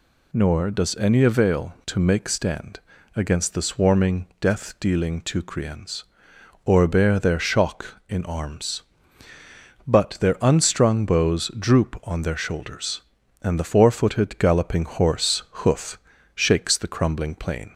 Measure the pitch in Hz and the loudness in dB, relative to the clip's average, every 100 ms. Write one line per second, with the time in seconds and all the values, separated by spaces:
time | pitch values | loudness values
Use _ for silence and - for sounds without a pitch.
0 | _ _ _ 117 98 82 92 98 87 - | _ _ _ 0 2 2 0 -2 -4 0
1 | 104 123 131 113 104 78 82 - - 101 | 2 4 4 4 2 0 -4 -12 -6 0
2 | 90 104 - - 92 78 - - _ _ | 2 0 -2 -6 -4 -6 -10 -20 _ _
3 | _ 113 95 87 - - - - 95 95 | _ -6 -2 0 0 -4 -6 2 2 4
4 | 95 90 92 _ 185 202 - - 101 87 | 2 -2 -8 _ -2 -2 -8 -6 -2 0
5 | 82 82 - 87 - - 73 80 92 - | -2 -6 -6 -6 -6 -10 -10 -12 -14 -14
6 | - _ _ - - _ - 92 87 92 | -16 _ _ -20 -20 _ 2 4 4 4
7 | 101 101 92 82 - 117 87 - - - | 2 2 0 0 0 0 0 -4 -18 -20
8 | _ 95 85 82 76 73 - - _ _ | _ -8 -6 -8 -8 -10 -10 -10 _ _
9 | _ _ - - - - - _ - 113 | _ _ -20 -20 -20 -20 -20 _ 2 2
10 | 95 - 95 - 120 160 - - 117 110 | 2 0 0 2 2 2 2 2 2 2
11 | 104 85 82 82 - 113 107 127 110 - | 2 2 2 0 -4 -6 4 4 4 -6
12 | - 85 80 78 - 80 - 69 - - | -6 -4 -4 -6 -6 -8 -10 -12 -10 -10
13 | _ _ _ _ 98 85 85 107 117 - | _ _ _ _ -4 -2 2 6 6 4
14 | 107 - 104 - 90 85 - 87 82 - | -2 0 -4 0 2 2 0 -4 -4 0
15 | 85 - - - - - - - - - | 0 2 -4 -4 -8 -2 -2 -2 -6 -16
16 | _ _ _ - - 90 - - - - | _ _ _ -6 0 0 0 -4 -4 -4
17 | 85 78 78 78 - 64 53 | -2 -2 -6 -6 -8 -8 -10